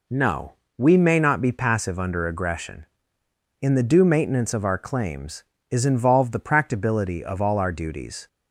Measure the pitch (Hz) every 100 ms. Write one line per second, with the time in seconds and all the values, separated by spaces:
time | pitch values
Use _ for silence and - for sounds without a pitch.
0 | _ 131 127 71 - _ _ - 135 180
1 | 170 165 151 107 127 - 127 113 - 90
2 | 90 87 85 82 90 85 - - 78 _
3 | _ _ _ _ _ _ 139 135 117 165
4 | 185 156 143 127 113 113 98 95 - 131
5 | 98 69 73 - _ _ _ 123 135 127
6 | 123 127 127 110 - 151 - 110 110 110
7 | 92 87 - 95 104 104 92 82 80 71
8 | 58 - - _ _